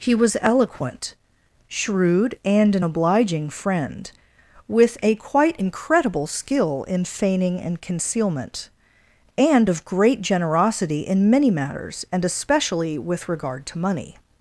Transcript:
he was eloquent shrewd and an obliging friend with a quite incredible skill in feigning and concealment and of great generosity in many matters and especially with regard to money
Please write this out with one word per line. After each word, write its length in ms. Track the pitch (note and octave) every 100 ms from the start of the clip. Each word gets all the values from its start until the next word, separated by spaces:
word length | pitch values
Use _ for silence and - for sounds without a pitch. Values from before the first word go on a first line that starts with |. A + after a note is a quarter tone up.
he 140 | -
was 200 | A#3 A#3 C4+
eloquent 720 | A3 B3 A#3+ - B2+ - - _ _ _ _ _ _
shrewd 680 | - - F#3+ F3 F3+ A#3+ -
and 320 | G3 G3+ G#3+
an 100 | G3
obliging 680 | E3+ D#3+ E3 G#3 A3 D#3+ D3+
friend 580 | - G3+ F3+ C3+ - F#3+ _ _ _ _ - -
with 280 | G#3+ A#3 -
a 140 | G#3 A3
quite 400 | - C#4 D#4 -
incredible 720 | F#3+ - - E4 C4 F3 D3
skill 580 | - - C#4 E3+ C#3 -
in 180 | F3+
feigning 540 | F3+ - G3 F#3 F3+ F3+
and 220 | - F3
concealment 880 | - F3 - A3+ G#3 D3 A#2+ - - _ _ _ _ _ _ -
and 320 | D4 C4 G#3
of 140 | E3+
great 360 | - F#3 G#3+ C4+
generosity 800 | F#3+ F#3 E3 D#3+ G#3 - D#3+ D3+
in 300 | - F#3+ G3+
many 180 | C4 C#4
matters 560 | D#3+ C#3 - - - -
and 120 | F#3
especially 760 | F3+ - - D4 - F3 E3 D3+
with 280 | D#3 F3 -
regard 380 | E3 C#3 B2+ C#3
to 120 | E3
money 400 | F#3 E3 C#2 - _ _